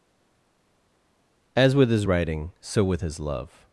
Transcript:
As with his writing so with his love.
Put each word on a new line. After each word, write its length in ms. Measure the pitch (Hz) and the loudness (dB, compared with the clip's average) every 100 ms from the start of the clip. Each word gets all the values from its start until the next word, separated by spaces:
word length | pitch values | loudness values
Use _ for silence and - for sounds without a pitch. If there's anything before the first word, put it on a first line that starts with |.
| _ _ _ _ _ _ _ _ _ _ _ _ _ _ _ - | _ _ _ _ _ _ _ _ _ _ _ _ _ _ _ 2
As 180 | 135 | 2
with 160 | 139 123 | 4 4
his 160 | 113 | 2
writing 460 | 98 87 82 78 80 _ | 0 0 0 -4 -8 _
so 220 | - 117 | -6 -2
with 180 | 95 87 | 0 -2
his 180 | 85 80 | -6 -8
love. 460 | 76 65 65 _ _ | -8 -8 -10 _ _